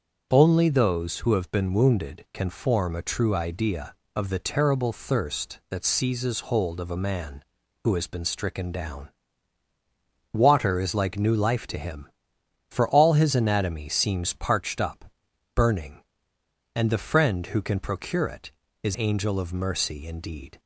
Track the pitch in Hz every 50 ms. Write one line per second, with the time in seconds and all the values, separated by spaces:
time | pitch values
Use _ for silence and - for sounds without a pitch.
0 | _ _ _ _ _ _ 131 131 156 165 165 165 170 165 139 131 117 98 87 85
1 | 85 87 - - - 117 110 95 87 - - 104 95 92 92 104 123 135 123 98
2 | - 71 78 - - _ - - 98 92 - - - 135 120 104 92 90 82 85
3 | - - - - 120 110 101 87 85 87 85 90 110 107 92 76 69 - - _
4 | _ _ _ 107 101 92 95 92 _ - - 139 147 147 139 131 127 120 110 -
5 | - - 135 117 82 73 - - - _ - - _ _ 95 92 - - - -
6 | 135 127 127 120 123 127 113 - - - 120 113 95 85 85 87 87 87 87 90
7 | 95 101 98 90 78 71 69 69 _ _ _ _ _ _ _ _ _ 117 95 87
8 | - - - 87 85 - - - - 95 _ - 92 90 87 87 82 82 71 69
9 | 71 - _ _ _ _ _ _ _ _ _ _ _ _ _ _ _ _ _ _
10 | _ _ _ _ _ _ - 107 117 139 147 131 - 101 90 90 95 92 - 104
11 | 98 92 - 101 104 110 113 107 104 110 127 120 - - - 76 76 85 78 76
12 | 71 - _ _ _ _ _ _ _ _ _ _ _ _ - - 120 - - 143
13 | 156 165 156 147 156 151 135 127 113 107 104 104 95 87 82 78 76 73 - -
14 | - 107 95 90 85 - - _ - - 113 101 - - - - 104 - - _
15 | - - _ _ _ _ _ _ _ _ _ - 117 117 110 87 76 67 69 -
16 | _ _ _ _ _ _ _ _ _ _ _ _ _ _ _ 120 113 110 110 107
17 | - - - 156 156 127 95 90 87 - - 110 - - 104 95 - - 98 -
18 | - - - 180 156 - - - - - _ _ _ _ _ _ - 107 95 110
19 | 113 107 104 98 101 107 98 95 90 82 87 90 92 95 90 - - - 78 73
20 | 73 82 82 82 - 82 80 71 65 - - - _